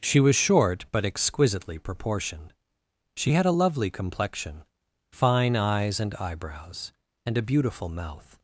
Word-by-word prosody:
She 145 - +4
was 140 0 +6
short, 120 - +4
but 110 -2 -1
exquisitely 100 - 0
proportioned; 90 -2 -7 0.6
she 140 - 0
had 185 +3 +3
a 180 -1 +3
lovely 155 - +1
complexion, 80 -4 -6 0.5
fine 125 -2 +2
eyes 105 0 0
and 105 -2 -4
eyebrows, 80 -2 -10 0.3
and 120 0 -2
a - - +2
beautiful 125 - -1
mouth. 80 -2 -12
105 Hz, 135 wpm, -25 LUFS, 90-130 Hz, 0.6 s, was